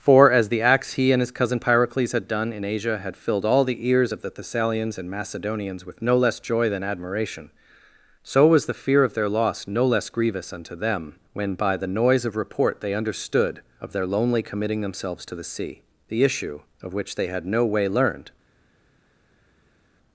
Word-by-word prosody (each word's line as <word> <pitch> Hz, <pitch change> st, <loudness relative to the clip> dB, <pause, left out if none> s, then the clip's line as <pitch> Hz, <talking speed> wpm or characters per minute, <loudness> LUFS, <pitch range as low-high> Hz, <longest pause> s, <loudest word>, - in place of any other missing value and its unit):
For, 135 Hz, -1 st, +9 dB
as 115 Hz, -4 st, +4 dB
the 115 Hz, -1 st, 0 dB
acts 135 Hz, +2 st, +4 dB
he 130 Hz, 0 st, +3 dB
and 125 Hz, -1 st, +4 dB
his 125 Hz, -, -1 dB
cousin 125 Hz, -1 st, -1 dB
Pyrocles 120 Hz, +1 st, +2 dB
had 120 Hz, -, -1 dB
done 110 Hz, +1 st, -2 dB
in 105 Hz, -1 st, -7 dB
Asia 110 Hz, +1 st, -2 dB
had 95 Hz, -2 st, -9 dB
filled 100 Hz, -1 st, -2 dB
all 130 Hz, +5 st, +4 dB
the 125 Hz, -1 st, -4 dB
ears 125 Hz, -3 st, +3 dB
of 110 Hz, -, -7 dB
the -, -, -6 dB
Thessalians 110 Hz, -2 st, -3 dB
and 90 Hz, -1 st, -9 dB
Macedonians 100 Hz, -1 st, -6 dB
with 90 Hz, -, -16 dB
no 125 Hz, +2 st, +4 dB
less 125 Hz, -2 st, +2 dB
joy 115 Hz, -1 st, 0 dB
than 100 Hz, -1 st, -4 dB
admiration, 100 Hz, +2 st, -5 dB, 0.7 s
so 135 Hz, +3 st, +5 dB
was 160 Hz, -2 st, +6 dB
the -, -, -5 dB
fear 140 Hz, +1 st, +4 dB
of 125 Hz, -6 st, +1 dB
their 105 Hz, -2 st, 0 dB
loss 110 Hz, +2 st, -1 dB
no 115 Hz, +6 st, 0 dB
less 125 Hz, -2 st, +2 dB
grievous 115 Hz, -6 st, -3 dB
unto 85 Hz, 0 st, -11 dB
them, 90 Hz, -6 st, -3 dB, 0.2 s
when 100 Hz, -2 st, -3 dB
by 95 Hz, 0 st, 0 dB
the 95 Hz, +1 st, -5 dB
noise 120 Hz, +6 st, +3 dB
of 115 Hz, -3 st, -4 dB
report 110 Hz, -, -1 dB
they 100 Hz, -1 st, -3 dB
understood 110 Hz, -3 st, -1 dB, 0.2 s
of -, -, -11 dB
their 95 Hz, -, -2 dB
lonely 115 Hz, +4 st, +1 dB
committing 105 Hz, +1 st, -4 dB
themselves 95 Hz, -3 st, -7 dB
to -, -, -10 dB
the -, -, -9 dB
sea, -, -, -8 dB, 0.3 s
the 115 Hz, +4 st, 0 dB
issue 135 Hz, -, 0 dB, 0.2 s
of -, -, -11 dB
which -, -, -5 dB
they -, -, -2 dB
had 90 Hz, -1 st, -6 dB
no 115 Hz, +5 st, +1 dB
way 105 Hz, -2 st, +1 dB
learned. 95 Hz, -, 0 dB
110 Hz, 195 wpm, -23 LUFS, 100-120 Hz, 0.7 s, For